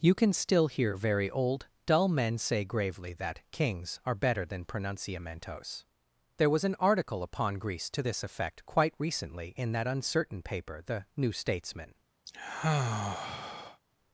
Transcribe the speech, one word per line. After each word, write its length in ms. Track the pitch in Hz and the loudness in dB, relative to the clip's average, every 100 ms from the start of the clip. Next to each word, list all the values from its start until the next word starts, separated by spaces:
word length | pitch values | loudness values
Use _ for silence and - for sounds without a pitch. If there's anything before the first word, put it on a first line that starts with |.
You 120 | 165 | 8
can 180 | 190 214 | 8 4
still 320 | 185 - 180 | 4 4 4
hear 300 | 156 - 113 | 4 2 0
very 340 | 95 110 101 98 | 2 2 2 2
old 380 | 131 127 135 - _ | 2 0 0 -6 _
dull 220 | - 160 190 | 2 4 6
men 320 | 156 113 117 | 4 2 0
say 260 | - 113 | 0 0
gravely 480 | 95 117 98 90 90 | 0 0 0 -2 -10
that 280 | 87 90 80 _ | -6 -6 -6 _
"kings 480 | - 147 90 87 - | -2 -2 -2 -8 -6
are 120 | - | -4
better 320 | 104 131 113 87 | 0 2 2 -2
than 180 | 95 | -6
pronunciamentos"; 1200 | 85 107 98 101 - 87 85 82 - 76 - - _ _ _ _ _ - | -4 -4 -4 -4 -6 -6 -8 -10 -10 -10 -10 -12 _ _ _ _ _ 2
there 120 | 151 | 4
was 140 | 151 | 4
an 120 | 196 190 | 2 2
article 420 | 190 208 - 98 | 4 4 0 -4
upon 380 | 87 - 110 98 | -4 -2 -2 0
Greece 280 | 107 90 - | -4 -4 -4
to 100 | - | -2
this 240 | 127 - | -2 -2
effect 420 | - - 85 - | -6 -4 -6 -6
quite 300 | - - 156 _ | 0 2 2 _
recently 580 | 156 - 78 85 85 - | -4 -2 -6 -8 -10 -4
in 160 | 120 | -2
that 160 | 117 117 | 0 0
uncertain 560 | 135 - 160 165 95 | -2 0 0 0 -6
paper 400 | - 95 - 78 87 | -6 -6 -6 -12 -6
The 200 | 110 - - | -6 -6 -2
New 160 | 127 | 0
Statesman. 600 | - - 92 - - 80 _ _ _ - - - - 160 147 123 110 104 95 - - - - - - _ _ _ | 0 -2 -2 -4 -12 -14 _ _ _ -20 -14 -10 -2 0 2 0 -2 -2 -4 -8 -10 -10 -12 -16 -20 _ _ _